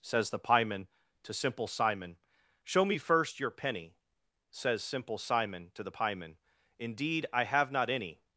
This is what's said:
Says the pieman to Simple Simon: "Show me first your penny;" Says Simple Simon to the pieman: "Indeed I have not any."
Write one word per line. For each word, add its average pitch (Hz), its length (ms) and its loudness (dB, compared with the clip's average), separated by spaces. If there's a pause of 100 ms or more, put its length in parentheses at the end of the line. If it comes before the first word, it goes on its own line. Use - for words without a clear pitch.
Says 113 280 0
the 101 100 -4
pieman 110 480 2 (360)
to 107 100 -10
Simple 120 340 -2
Simon: 95 500 -2 (460)
"Show 185 200 4
me 196 140 2
first 165 400 2
your 131 120 -2
penny;" 95 460 -6 (540)
Says 117 320 -2
Simple 120 360 -4
Simon 101 560 0
to 107 100 -10
the 95 80 -6
pieman: 90 480 -4 (400)
"Indeed 143 560 -4
I 123 100 2
have 135 280 2
not 123 180 2
any." 104 320 -2 (140)